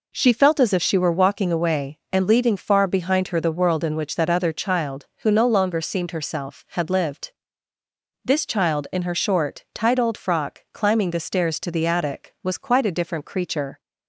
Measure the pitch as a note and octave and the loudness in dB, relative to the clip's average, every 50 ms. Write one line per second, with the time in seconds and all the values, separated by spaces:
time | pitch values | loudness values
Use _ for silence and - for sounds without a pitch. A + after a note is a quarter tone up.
0 | _ _ _ - - B3+ A#3 - C#4 D4 D#4 - B3+ G#3 - F3+ - - - F#3 | _ _ _ 2 2 2 4 6 6 4 6 4 2 2 2 -2 0 0 0 2
1 | F3+ F3 E3 F3 F#3 G3 G3+ - G3+ F3 E3+ D#3+ E3+ E3 D#3+ D3 C#3 C3+ D3+ _ | 2 2 2 4 2 2 2 0 -2 0 0 0 0 0 0 -2 -4 -6 -10 _
2 | _ _ - F#3+ F#3+ F3+ A3 B3 A#3 A#3+ G#3 F#3 - - G3+ G3 G3 F3+ F#3+ F#3 | _ _ -2 0 4 4 4 4 4 2 0 0 0 0 2 2 2 2 0 -2
3 | E3+ F3+ F#3 F#3 F#3 - - E3 D#3+ E3 D#3+ F3 F3+ F3+ E3 D#3 E3 D#3 D3+ D#3 | 0 0 0 0 0 0 -2 0 0 0 0 2 0 2 2 0 -2 -2 -2 -4
4 | D#3 - - - E3 E3 E3+ F3+ F#3 E3 D#3 - - G3+ F#3 F3 D#3 C#3 C3+ C#3+ | -4 -4 -2 -2 0 0 0 0 0 -2 -4 -4 -4 -2 -2 -2 -2 -4 -6 -10
5 | - _ _ _ - A3 G#3 G#3+ A#3 B3 A3+ G3 F#3+ F#3 E3+ E3 E3 - - F#3 | -12 _ _ _ 0 2 4 4 4 4 2 2 0 0 -2 -4 -6 -4 -4 -4
6 | F3 E3+ - D#3+ - - - D3 C#3 C3+ - - _ _ - F3+ E3 D#3+ F#3 F#3+ | -4 -4 -6 -8 -6 -6 -6 -6 -6 -8 -12 -16 _ _ -4 -4 -2 0 0 0
7 | F3 D3+ D3+ _ - - _ _ _ _ _ _ _ _ _ _ _ _ _ _ | 0 -2 -4 _ -14 -16 _ _ _ _ _ _ _ _ _ _ _ _ _ _
8 | _ _ _ _ _ G3+ C#4 D#4 - - - A3 F#3 E3 D#3 D3 C#3+ - - F3+ | _ _ _ _ _ 0 0 0 0 -4 -2 0 0 0 0 -2 -4 -4 -6 -4
9 | F3 F3 F3 - - - G3 F3 D3+ C#3+ - - _ _ _ - A3 A#3 B3 B3 | -4 -4 -4 -4 -2 0 0 0 0 -2 -4 -12 _ _ _ -2 0 0 2 2
10 | A#3+ A#3 A3 - - - F3 D#3+ D3 - _ - _ _ _ - - G3+ A3+ A3+ | 0 -2 -2 -4 -4 -2 -2 -2 -2 -6 _ -16 _ _ _ -2 0 2 2 2
11 | G3 F3 E3 E3+ - - - F#3 F3 E3 D#3+ - - F3 D#3+ E3 D#3+ E3 E3+ F3 | 0 0 -2 -4 -6 -2 -2 0 0 0 -2 -4 -8 -4 -2 -2 0 0 0 0
12 | D#3+ C#3+ C3+ - - - _ _ - F#3 F3+ - - - A#3+ C4 B3 G3+ D#3+ F3 | -2 -4 -6 -8 -14 -20 _ _ -6 -6 -6 -6 -2 0 0 2 2 0 -2 -2
13 | E3+ - F3+ D#3 - - - F#3+ F3+ - - D#3 C#3+ C#3 C#3+ _ _ _ _ _ | -4 -2 -4 -8 -8 -4 -4 -4 -4 -2 -4 -4 -4 -4 -8 _ _ _ _ _
14 | _ | _